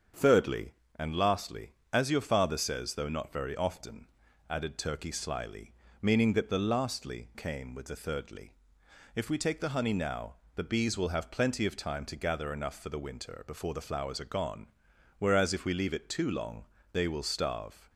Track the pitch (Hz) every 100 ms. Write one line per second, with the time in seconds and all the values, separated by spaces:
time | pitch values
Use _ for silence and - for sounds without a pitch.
0 | _ - 139 110 69 58 58 _ _ -
1 | 78 82 101 95 - - - _ _ 117
2 | 135 147 - 110 87 78 - 67 62 -
3 | 73 78 - 73 67 - 90 - 57 55
4 | - _ _ _ - 80 78 71 82 73
5 | 82 - - 65 55 50 55 - - -
6 | 104 110 113 104 - 95 104 120 131 -
7 | 67 60 55 - 87 71 64 64 69 69
8 | - 71 64 50 52 _ _ _ _ -
9 | - - 110 151 160 156 156 135 120 101
10 | 76 60 57 - - - 85 113 113 98
11 | 87 82 - - 127 123 101 - - 73
12 | 71 76 85 80 76 73 71 - 73 73
13 | 69 64 - 50 - 76 85 76 - 73
14 | 69 67 69 95 76 53 52 _ _ _
15 | _ _ 101 98 92 92 92 90 95 78
16 | - - 160 73 57 57 - _ _ 92
17 | 87 76 69 - 76 58 52 - -